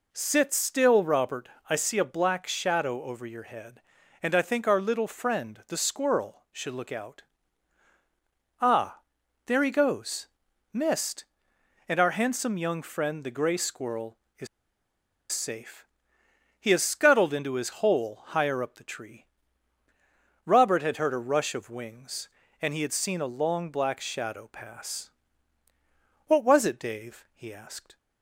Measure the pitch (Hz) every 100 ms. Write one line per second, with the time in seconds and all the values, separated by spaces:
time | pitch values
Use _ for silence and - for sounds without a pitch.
0 | _ - - 294 294 - - 262 254 226
1 | 160 143 127 127 - - - 151 - 214
2 | 143 165 180 185 - - 185 170 143 123
3 | 143 120 120 113 110 120 113 120 _ _
4 | _ _ 170 175 170 240 226 196 196 233
5 | 220 - 247 214 113 107 - 165 - -
6 | 277 185 101 - _ - 147 127 123 120
7 | 104 - _ _ _ _ _ _ _ _
8 | _ _ _ _ _ _ 247 202 98 -
9 | _ _ _ _ - 254 277 285 285 120
10 | 92 - - _ _ _ _ 226 320 -
11 | - - - _ _ _ _ _ - 165
12 | 175 196 247 247 254 190 165 170 - -
13 | 151 156 135 120 156 175 - - 123 113
14 | 113 _ _ _ 123 _ _ _ _ _
15 | _ _ - - - 113 - - _ _
16 | _ _ _ _ _ _ 214 175 - -
17 | 302 247 170 143 139 127 120 - 214 156
18 | 110 107 - 160 147 135 120 - - -
19 | 110 110 _ _ _ _ _ _ _ _
20 | _ _ _ _ - 226 247 180 151 139
21 | 156 127 120 147 - 127 - 120 113 117
22 | 131 - - _ _ _ 156 151 147 -
23 | - 180 135 123 156 170 170 143 135 131
24 | - - 113 107 113 - 113 117 - -
25 | - _ _ _ _ _ _ _ _ _
26 | _ _ _ 208 220 285 208 120 120 110
27 | 117 - _ _ 117 101 113 - _ -
28 | _ _